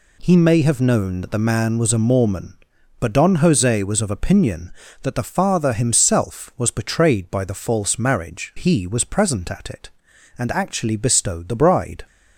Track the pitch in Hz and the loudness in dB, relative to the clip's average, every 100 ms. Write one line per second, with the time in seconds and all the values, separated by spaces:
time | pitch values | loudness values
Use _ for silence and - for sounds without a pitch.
0 | _ _ - 175 165 165 147 123 127 120 | _ _ 4 4 6 4 2 2 2 2
1 | 95 92 92 107 110 113 113 113 113 117 | 0 -4 -4 -2 0 0 0 0 0 2
2 | 113 127 113 92 87 - _ _ _ _ | 2 2 2 -2 -8 -20 _ _ _ _
3 | 110 120 170 175 170 151 127 110 98 107 | -2 2 4 4 4 4 2 0 -2 -2
4 | 104 104 - 202 139 82 87 - - - | -4 -2 2 4 4 -2 -12 -18 -20 -10
5 | - 131 107 - 196 185 143 113 120 113 | -6 -6 -4 0 0 2 0 0 0 2
6 | - 202 104 - - - 120 - - - | 2 2 0 -8 -18 -4 -4 -4 -6 0
7 | 165 107 87 101 95 98 - 113 98 - | 2 2 -2 -6 -6 -8 -4 -2 -2 -2
8 | 123 117 85 87 - - 180 143 90 117 | -2 -2 -6 -14 -12 -4 0 0 0 -4
9 | - - 214 110 85 98 - - - _ | -4 -2 0 -2 -6 -10 -12 -16 -20 _
10 | _ _ - - 123 180 196 - 113 110 | _ _ -20 -8 -4 -4 -4 -6 -4 -2
11 | 123 - - 85 85 117 160 156 82 - | 0 0 -2 -10 -8 2 4 4 -2 -12
12 | - _ _ | -18 _ _